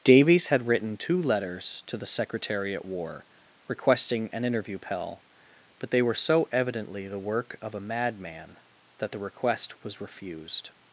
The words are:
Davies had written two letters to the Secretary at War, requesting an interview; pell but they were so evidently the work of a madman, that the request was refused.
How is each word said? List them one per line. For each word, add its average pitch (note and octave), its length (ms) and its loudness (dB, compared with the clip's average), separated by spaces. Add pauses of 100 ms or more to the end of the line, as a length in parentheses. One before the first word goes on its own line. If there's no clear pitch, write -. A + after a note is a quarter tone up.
Davies D3 440 8
had B2+ 180 2
written A2 320 0
two F3+ 240 0
letters G2 640 -2
to - 100 -8
the G#2 120 -8
Secretary G#2 680 -2
at F#2 120 -6
War, F2 400 -8 (420)
requesting A#2 680 2
an A2+ 100 -4
interview; A2 360 -2
pell F2 440 -8 (600)
but - 100 -6
they B2 120 4
were A#2 120 2
so D#3+ 380 2
evidently A2+ 540 -2
the G2+ 120 -6
work G#2+ 420 -4
of G#2+ 140 -8
a G2+ 60 -6
madman, G2+ 760 -6 (420)
that G#2 120 -4
the A2 80 -8
request G#2+ 640 -2
was - 180 -10
refused. E2 680 -12 (220)